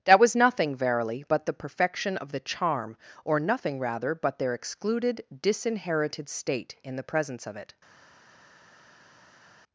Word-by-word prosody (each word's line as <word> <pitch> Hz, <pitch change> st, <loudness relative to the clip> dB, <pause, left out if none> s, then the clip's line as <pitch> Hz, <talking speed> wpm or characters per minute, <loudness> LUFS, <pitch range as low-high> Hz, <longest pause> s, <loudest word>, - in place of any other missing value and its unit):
That 190 Hz, +1 st, +12 dB
was 235 Hz, -1 st, +7 dB
nothing 240 Hz, -, +5 dB
verily 120 Hz, 0 st, -1 dB
but 155 Hz, -1 st, +2 dB
the -, -, -1 dB
perfection 180 Hz, +6 st, -1 dB
of 140 Hz, 0 st, -9 dB
the 135 Hz, -, -4 dB
charm 130 Hz, -10 st, -2 dB, 0.3 s
or 155 Hz, -1 st, +3 dB
nothing 155 Hz, -, -1 dB
rather 120 Hz, +4 st, -2 dB
but 140 Hz, -4 st, -2 dB
their 130 Hz, -2 st, 0 dB
excluded 230 Hz, -, -2 dB, 0.2 s
disinherited 180 Hz, -, -1 dB
state -, -, -4 dB
in 130 Hz, -1 st, -9 dB
the 130 Hz, -, -6 dB
presence 140 Hz, -7 st, -3 dB
of 105 Hz, -1 st, -10 dB
it. -, -, -14 dB
150 Hz, 140 wpm, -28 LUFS, 130-195 Hz, 0.3 s, That